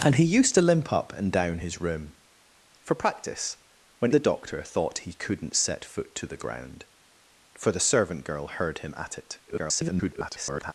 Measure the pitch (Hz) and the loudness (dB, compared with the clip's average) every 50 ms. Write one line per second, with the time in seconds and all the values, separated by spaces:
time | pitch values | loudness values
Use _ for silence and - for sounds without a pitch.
0 | - 143 139 - 170 165 185 247 254 - - 190 175 170 170 160 143 - 110 87 | 6 6 6 6 4 6 6 6 6 6 6 6 6 8 6 4 4 2 0 0
1 | - - - - 101 95 87 95 87 87 85 85 82 85 82 - 90 82 82 78 | 0 -2 -6 -2 -2 2 2 2 2 2 -2 -4 -4 -6 -6 -2 -2 -2 -2 -2
2 | 78 76 - _ _ _ _ _ _ _ _ _ _ _ _ _ _ - 160 - | -6 -12 -16 _ _ _ _ _ _ _ _ _ _ _ _ _ _ -2 -2 0
3 | - 208 - - - - - - - - - - _ _ _ _ _ _ _ _ | 2 -2 -2 -2 -10 -10 -8 -6 -8 -8 -8 -12 _ _ _ _ _ _ _ _
4 | 120 120 127 147 147 104 76 - - - - 71 78 - - 98 82 - - - | 2 4 4 6 4 4 0 0 -4 -10 -10 -10 -10 -4 -2 0 0 0 -2 -6
5 | - 90 85 _ - - 101 80 - - - - - - 82 - - - - 85 | -10 -10 -10 _ -4 -4 -4 -4 -4 -4 -2 0 0 0 -2 -6 -8 -10 -8 -8
6 | 80 - _ - - 78 78 - - 60 57 62 64 64 - - - _ _ _ | -8 -8 _ -10 -8 -8 -10 -8 -8 -8 -8 -8 -10 -14 -16 -18 -20 _ _ _
7 | _ _ _ _ _ _ _ _ _ _ _ - - 117 87 90 - - - 123 | _ _ _ _ _ _ _ _ _ _ _ -2 0 0 2 2 2 4 4 4
8 | 101 - 90 73 65 - 76 73 71 - - - 92 80 78 - - 78 73 - | 2 2 -2 -8 -6 -6 -6 -6 -6 -8 -4 -2 -2 -2 -2 -6 -10 -10 -8 -8
9 | 78 - - - - _ - - _ - - - 82 76 - - 165 170 185 - | -10 -10 -10 -14 -14 _ -18 -18 _ -10 -6 -6 -4 -2 -2 -2 -2 0 0 0
10 | - 87 - - 76 - - - - - 69 73 - - | 0 -2 -4 -6 -10 -10 -8 -10 -8 -6 -6 -6 -6 -8